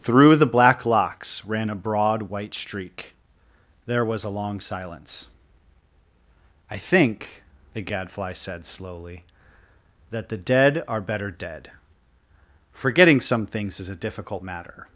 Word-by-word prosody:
Through 140 +6 +8
the 155 -1 +5
black 125 +1 +5
locks 115 -1 0
ran 110 +1 -3
a 105 - -6
broad 105 +2 -1
white 105 +1 -9
streak. 95 -3 -10 0.7
There 120 0 0
was 110 -2 -4
a 105 - -7
long 105 0 -6
silence. 90 -3 -9 1.4
"I - - -8
think," - - +1 0.3
the - - -7
Gadfly 95 -1 -7
said 85 -1 -6
slowly, 90 -1 -11 0.8
"that 115 -1 -9
the 110 - -7
dead 135 - +3
are 110 -1 -4
better 100 0 -5
dead. 90 - -13 1.0
Forgetting 165 -7 +6
some 115 -4 0
things 100 -2 -7
is 95 -1 -10
a 100 - -10
difficult 105 -1 -9
matter. 90 -2 -13
105 Hz, 130 wpm, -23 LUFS, 95-115 Hz, 1.4 s, Through